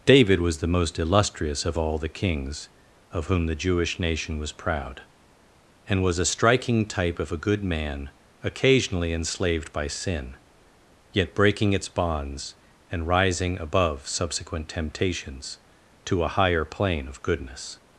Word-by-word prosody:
David 125 -9 +9
was 85 -2 0
the 85 - -3
most 85 -1 +1
illustrious 85 -4 +2
of 85 -1 -3
all 80 -1 -1
the 80 +1 -5
kings 75 -7 -4 0.4
of - - -5
whom 90 -3 +1
the 80 0 -2
Jewish 85 +1 0
nation 80 -3 -2
was 75 0 -5
proud, - - -5 0.8
and 95 -2 +1
was 90 -2 +2
a 90 - +1
striking 115 - +4
type 85 -5 -2
of - - -4
a 85 - -3
good 105 +4 0
man 75 -6 -4 0.3
occasionally 95 -10 +3
enslaved 80 0 -1
by - - -4
sin, 65 +1 -5 0.7
yet - - 0
breaking 100 0 +4
its 95 - -1
bonds 75 -6 -4 0.4
and 80 -1 -4
rising 90 0 +2
above 80 -3 0
subsequent 80 -2 -3
temptations 80 -4 -4 0.5
to - - +1
a - - -2
higher 85 -5 +3
plane 85 -10 -2
of 65 - -15
goodness. - - -5
85 Hz, 145 wpm, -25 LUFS, 80-95 Hz, 0.8 s, David